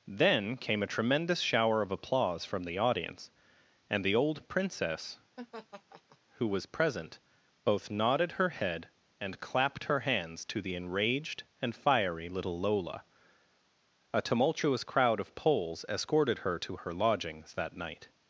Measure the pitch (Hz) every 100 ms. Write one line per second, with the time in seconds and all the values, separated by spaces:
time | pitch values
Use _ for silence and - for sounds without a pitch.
0 | - 98 175 139 101 127 - 107 101 -
1 | 113 143 170 175 - 117 113 110 95 95
2 | - 131 101 85 - 98 87 87 120 104
3 | 82 85 - _ _ _ _ _ _ 104
4 | 95 107 151 151 - 185 190 - 85 78
5 | - - _ - 240 220 - 202 _ -
6 | _ - _ _ 113 98 - - 160 104
7 | 80 - _ _ _ _ - 104 - 104
8 | 113 139 170 - 180 - 98 82 - _
9 | _ _ 98 92 - 127 139 - - 143
10 | 120 113 82 82 - 113 95 90 90 92
11 | 107 131 156 - - _ 120 - 151 127
12 | 95 82 85 92 90 87 98 104 82 -
13 | - _ _ _ _ _ _ _ _ _
14 | _ 113 - 120 139 156 156 123 - 143
15 | 123 107 92 - 160 131 82 82 - 101
16 | - 156 135 92 95 85 - 92 90 85
17 | 113 101 82 78 80 - 80 87 82 80
18 | - _